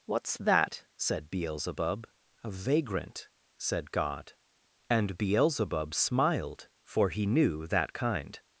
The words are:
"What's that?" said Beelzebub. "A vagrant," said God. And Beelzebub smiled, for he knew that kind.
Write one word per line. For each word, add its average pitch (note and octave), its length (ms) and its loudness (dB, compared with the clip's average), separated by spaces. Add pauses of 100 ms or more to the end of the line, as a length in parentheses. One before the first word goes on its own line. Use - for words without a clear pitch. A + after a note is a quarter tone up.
"What's - 320 -2
that?" F#2+ 480 2 (120)
said D#2 320 -2
Beelzebub. E2+ 760 -2 (360)
"A A2+ 80 -6
vagrant," G2+ 800 -2 (280)
said E2 340 -4
God. D2 420 -4 (560)
And G#2 280 2
Beelzebub G2 760 2
smiled, B2 760 0 (160)
for G#2 260 2
he G2 160 0
knew G2 420 2
that F2 260 0
kind. G2 480 -4 (180)